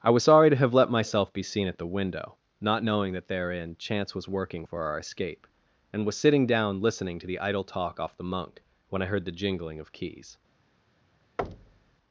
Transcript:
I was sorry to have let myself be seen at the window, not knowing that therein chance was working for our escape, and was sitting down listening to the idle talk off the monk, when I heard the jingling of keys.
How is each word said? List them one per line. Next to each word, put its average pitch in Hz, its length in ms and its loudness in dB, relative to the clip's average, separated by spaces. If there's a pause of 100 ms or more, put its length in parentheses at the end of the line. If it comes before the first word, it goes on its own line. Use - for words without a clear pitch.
I 113 60 4
was 120 140 6
sorry 156 280 8
to 143 60 6
have 123 180 4
let 127 180 6
myself 110 420 0
be 98 100 -6
seen 98 240 -2
at 87 120 -4
the 85 80 -6
window, 92 500 -6 (240)
not 110 240 0
knowing 101 300 0
that 90 120 -8
therein 90 540 -6
chance 101 340 -6
was 92 140 -8
working 92 360 -6
for 80 260 -8
our 76 120 -4
escape, 80 480 -10 (460)
and 104 120 -4
was 101 140 -4
sitting 143 300 6
down 107 340 0
listening 95 380 -2
to 90 80 -12
the 92 100 -6
idle 98 260 -2
talk 87 360 -6
off 80 180 -8
the 87 60 -10
monk, 90 400 -8 (260)
when 95 140 -4
I - 20 -2
heard 95 180 -4
the 90 60 -8
jingling 85 500 -6
of 76 120 -16
keys. - 460 -12 (1700)